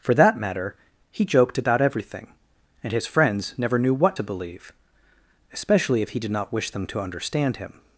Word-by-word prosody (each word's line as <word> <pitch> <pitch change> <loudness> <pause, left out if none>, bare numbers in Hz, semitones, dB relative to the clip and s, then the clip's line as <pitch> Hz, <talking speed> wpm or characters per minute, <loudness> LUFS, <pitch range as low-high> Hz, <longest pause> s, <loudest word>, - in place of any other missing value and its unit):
For - - +2
that - - +7
matter - - -5 0.4
he 215 - 0
joked 125 -8 +3
about 120 0 +2
everything, 125 -7 -2 0.6
and 115 - -6
his 115 -1 -1
friends 110 - +2
never 125 0 0
knew 130 +2 +2
what 185 +8 +2
to - - -4
believe, 90 -4 -10 0.8
especially 165 - +2
if 105 - -4
he 125 - -5
did 110 -2 -5
not 105 0 -4
wish 110 - -2
them 95 -2 -7
to 110 - -5
understand 120 - -3
him. - - -13
120 Hz, 190 wpm, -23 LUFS, 105-135 Hz, 0.8 s, that